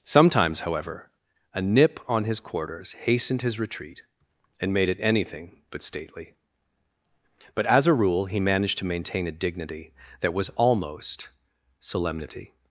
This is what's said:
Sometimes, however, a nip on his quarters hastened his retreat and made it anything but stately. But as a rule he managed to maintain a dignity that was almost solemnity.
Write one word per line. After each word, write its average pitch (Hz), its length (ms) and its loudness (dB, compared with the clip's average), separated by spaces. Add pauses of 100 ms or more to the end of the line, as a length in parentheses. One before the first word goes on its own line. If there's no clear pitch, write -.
Sometimes, 117 580 6
however, 80 480 -6 (440)
a 95 80 -4
nip 113 460 4
on 113 160 0
his 110 160 -2
quarters 82 540 -8 (100)
hastened 123 400 0
his 113 160 -2
retreat - 420 -10 (580)
and 98 140 -2
made 95 160 2
it 92 100 -2
anything 95 600 -2 (100)
but - 140 -6
stately. - 500 -8 (1200)
But 107 100 -2
as 131 220 6
a 170 60 4
rule 98 320 2
he 98 140 -4
managed 98 400 2
to 95 60 -8
maintain 87 420 -4
a 82 40 -4
dignity 80 600 -6 (280)
that 87 120 0
was 95 180 -2
almost 101 760 -2 (500)
solemnity. 82 760 -6 (160)